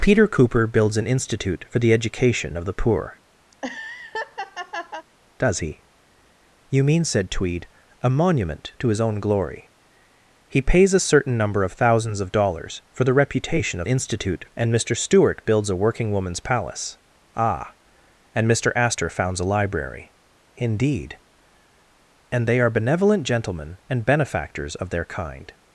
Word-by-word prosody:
Peter 210 +1 +7
Cooper 120 - +4
builds 110 -1 +2
an 110 - 0
institute 115 - -2
for - - -1
the 115 -2 +5
education 115 +2 +1
of - - -7
the - - -4
poor, - - -2 2.2
does - - +1
he? - - -8 0.9
You 135 0 +3
mean, 155 +4 +3
said 105 - 0
Tweed, 85 -4 -4 0.3
a 125 - +3
monument 135 - 0
to - - 0
his 105 -1 +1
own 110 -2 0
glory. 100 -2 -2 0.8
He 135 - +2
pays 185 +8 +5
a 190 - +6
certain 140 -7 +4
number 105 -1 +1
of 95 - -2
thousands 115 -4 +2
of 95 -2 -6
dollars 100 -6 -1
for 130 - -1
the 130 -1 +3
reputation 140 - +1
of 85 - -6
institute. 130 +2 -2
And 115 0 0
Mister 115 0 +1
Stewart 195 - +4
builds 105 -1 +2
a 95 - 0
working 110 +2 0
woman's 95 -3 -3
palace. - - -4 0.4
Ah! - - -2 0.6
And 110 +1 +2
Mister 115 0 +3
Astor 115 -9 +1
founds 90 +1 -3
a 90 - -2
library. 100 0 -3 0.4
Indeed! 120 +4 -2 1.1
And 120 -1 0
they 120 +2 +4
are 120 -1 +5
benevolent 165 - +2
gentlemen 95 - -4
and 120 -4 -2
benefactors 130 - -1
of 95 -1 -8
their 85 -1 -3
kind? - - -10
115 Hz, 145 wpm, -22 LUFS, 100-130 Hz, 2.2 s, Peter